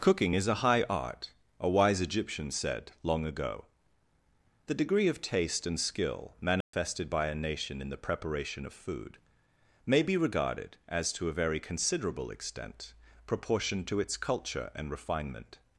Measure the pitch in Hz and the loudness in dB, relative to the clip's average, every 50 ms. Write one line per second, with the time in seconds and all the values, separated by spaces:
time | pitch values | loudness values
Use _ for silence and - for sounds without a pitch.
0 | - 190 190 190 104 90 87 95 95 110 107 - - 123 120 120 - - 98 76 | 6 4 4 6 4 4 4 2 4 2 2 4 4 4 6 4 4 2 0 -2
1 | 64 60 - - - - _ _ _ _ _ _ - 90 90 98 98 104 101 92 | -2 -6 -8 -10 -14 -18 _ _ _ _ _ _ 0 4 6 8 8 8 6 4
2 | 92 76 95 107 101 - - - 76 69 - - - 73 64 55 - - - _ | 2 0 0 -2 -2 -2 -6 -6 -6 -4 -4 -2 -2 -2 -2 -4 -6 -12 -18 _
3 | - 82 80 80 78 78 71 71 69 60 50 50 - _ _ _ _ _ _ _ | 0 2 2 2 2 -2 -4 -4 -4 -4 -6 -8 -12 _ _ _ _ _ _ _
4 | _ _ _ _ _ _ _ _ _ _ _ _ _ - 151 - 156 151 190 208 | _ _ _ _ _ _ _ _ _ _ _ _ _ -4 0 0 2 2 4 4
5 | 208 175 147 - - - - 92 85 76 - - - 87 85 82 - - - - | 4 4 2 0 -4 0 2 2 2 2 0 -2 -2 -2 -2 0 -2 -4 0 0
6 | 90 71 57 50 - - - - 82 87 90 92 - _ - 90 82 - - - | 0 0 0 -4 -8 -14 -12 -4 0 2 2 2 0 _ -2 -2 -2 -2 -4 -6
7 | 87 73 82 78 78 76 76 78 78 78 78 78 - - 69 67 69 69 67 - | -4 -2 0 0 0 0 -2 -2 -2 -4 -4 -4 -6 -8 -6 -8 -6 -8 -8 -6
8 | - - 87 - - 80 76 73 71 - - 69 69 - - - - - 82 62 | -4 -4 -4 -4 -2 -4 -4 -2 -4 -6 -8 -10 -10 -12 -12 -12 -8 -8 -8 -6
9 | 52 - - - _ _ _ _ _ _ _ _ _ _ _ _ _ - 131 151 | -8 -12 -16 -20 _ _ _ _ _ _ _ _ _ _ _ _ _ 4 4 4
10 | 160 190 190 175 165 131 - 82 71 64 62 - 50 - - _ _ - 82 85 | 6 4 2 2 2 2 2 2 2 2 0 -4 -8 -10 -14 _ _ -4 -2 -2
11 | 82 - - - 87 82 76 87 82 80 80 78 - - 85 80 - - 180 165 | -2 -2 -2 -2 -2 -2 0 2 2 2 0 -2 -4 -6 -4 -2 -2 0 0 0
12 | 113 87 69 - 64 58 52 - - - - - 57 52 - - - - - - | -2 -2 -2 -4 -6 -8 -8 -10 -10 -10 -10 -10 -12 -12 -12 -16 -18 -18 -18 -20
13 | - - - - - - 117 101 - - 113 101 - - 104 95 87 - 104 101 | -20 -20 -20 -20 -4 -4 -4 -4 0 0 0 2 2 0 -2 -2 -2 -2 0 -2
14 | 95 - - - - - 131 95 - - - 69 58 50 - - 76 71 71 - | 0 -2 -4 -4 -2 -2 -2 -2 -2 -6 -6 -6 -6 -6 -6 -6 -6 -6 -6 -6
15 | - - 85 78 73 71 62 55 57 _ - - _ _ _ | -4 -4 -2 -2 -2 -4 -8 -10 -12 _ -20 -20 _ _ _